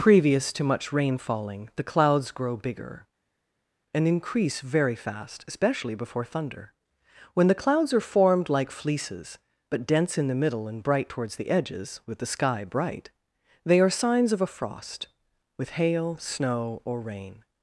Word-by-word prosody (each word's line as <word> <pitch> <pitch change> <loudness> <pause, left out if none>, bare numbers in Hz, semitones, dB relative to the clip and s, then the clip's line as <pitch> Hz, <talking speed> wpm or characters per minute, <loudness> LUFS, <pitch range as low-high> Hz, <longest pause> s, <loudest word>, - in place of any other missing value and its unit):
Previous 150 - +7
to - - -2
much 140 +3 0
rain 140 -3 +1
falling, 105 -3 -6
the - - -4
clouds 145 -5 +3
grow 125 -2 -4
bigger, 120 +1 -9 0.9
and 155 +2 +3
increase 170 - 0
very 135 -2 +1
fast, 110 -2 -10
especially 190 - -1
before 120 +1 -5
thunder. 145 0 -8 0.6
When 180 0 +6
the 195 - +4
clouds 290 +1 +3
are 230 - +5
formed 185 -4 +4
like 135 -3 0
fleeces, 140 - -5 0.3
but 120 - -4
dense 160 +3 +2
in 145 -3 +1
the 130 +2 -1
middle 115 -8 -1
and 110 0 -10
bright 140 0 0
towards 115 -5 -7
the - - -7
edges, - - -2
with - - -10
the - - -5
sky 100 - -1
bright, 90 - -4 0.6
they 175 +2 +7
are 190 - +7
signs 240 +3 +3
of 210 -3 +2
a - - +2
frost, - - -9 0.5
with 135 +6 -5
hail, 165 0 +1
snow, 120 -7 -3
or 120 -1 -4
rain. 105 0 -12
140 Hz, 165 wpm, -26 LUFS, 120-170 Hz, 0.9 s, Previous